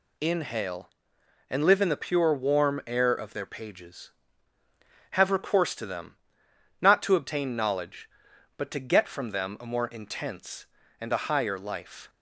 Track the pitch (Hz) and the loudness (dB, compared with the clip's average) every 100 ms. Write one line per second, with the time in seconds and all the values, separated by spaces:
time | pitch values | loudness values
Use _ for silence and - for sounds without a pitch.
0 | _ _ 160 170 143 117 98 90 - _ | _ _ -2 -2 -2 -4 -4 -6 -10 _
1 | _ _ _ _ _ 139 156 190 190 143 | _ _ _ _ _ 2 6 6 4 0
2 | - 175 165 143 131 147 143 143 - 123 | 0 2 4 2 2 4 4 0 -4 2
3 | 123 - 104 107 98 - 110 95 87 - | 2 2 -4 -8 -8 -8 -10 -10 -16 -16
4 | - _ _ _ _ _ _ _ _ _ | -20 _ _ _ _ _ _ _ _ _
5 | _ - 185 190 - 196 175 - 101 87 | _ 2 2 2 2 2 2 -2 -6 -8
6 | 85 _ _ _ _ _ _ _ 185 202 | -10 _ _ _ _ _ _ _ 4 4
7 | - 185 139 151 139 117 107 95 90 - | 4 0 2 -4 -2 0 0 0 -4 -12
8 | - _ _ - _ - 98 143 127 185 | -20 _ _ -20 _ -8 -6 -6 2 2
9 | 214 - 120 98 95 104 120 120 120 113 | 2 -6 -4 -2 -4 -6 -4 -2 -2 -6
10 | 104 - 147 90 - - - _ _ _ | -10 -8 -6 -8 -12 -16 -18 _ _ _
11 | 117 117 - 147 113 95 101 92 87 - | -4 -2 0 0 0 -2 -4 -8 -10 -18
12 | - _ | -20 _